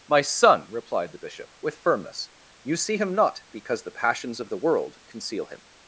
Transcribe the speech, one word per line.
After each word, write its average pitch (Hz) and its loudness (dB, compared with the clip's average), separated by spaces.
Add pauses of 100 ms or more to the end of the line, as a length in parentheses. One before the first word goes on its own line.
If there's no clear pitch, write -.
"My 147 6
son," 143 4
replied 98 -4
the - -20
bishop, - -14 (100)
with 151 -6
firmness, - -2 (320)
"you 147 -2
see 214 -4
Him 190 -2
not, - 2
because 110 -6
the 90 -12
passions 120 -2
of 113 -10
the 98 -6
world 113 0
conceal 101 -10
Him." - -18 (240)